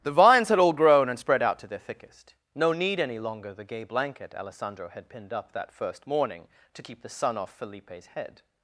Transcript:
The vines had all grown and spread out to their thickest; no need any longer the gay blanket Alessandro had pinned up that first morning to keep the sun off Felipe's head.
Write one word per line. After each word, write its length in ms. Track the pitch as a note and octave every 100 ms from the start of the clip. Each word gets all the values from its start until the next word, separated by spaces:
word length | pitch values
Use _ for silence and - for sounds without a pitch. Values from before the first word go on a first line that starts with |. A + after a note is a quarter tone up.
The 80 | C#3+
vines 380 | C#3+ G#3 B3+ A3
had 80 | G3+
all 160 | F3+
grown 360 | D3+ D#3 C#3+ B2+
and 100 | A#2+
spread 260 | - C3
out 160 | A2+ F2+
to 80 | G2+
their 100 | G2+
thickest; 580 | - A2 - - - _ _
no 160 | C#3 E3
need 300 | E3 F#3 F#3+
any 180 | C#3 A2+
longer 340 | A2+ A2 G2+
the 120 | G2
gay 180 | G2+ A2+
blanket 500 | G#2 A#2 C#3+ C3 G2
Alessandro 540 | - G2 - G#2 G2 F2
had 220 | G#2+ F#2
pinned 240 | B2 G2+
up 180 | A2+ -
that 220 | G#2+ -
first 340 | _ G#2 -
morning 420 | - D3 C3 F2 E2+ _ _
to 80 | -
keep 180 | - A#2
the 80 | G#2+
sun 260 | - C3+
off 160 | A2 F#2+
Felipe's 540 | - G#2+ G2+ _ F2+
head. 400 | - - A#2+ _ _ _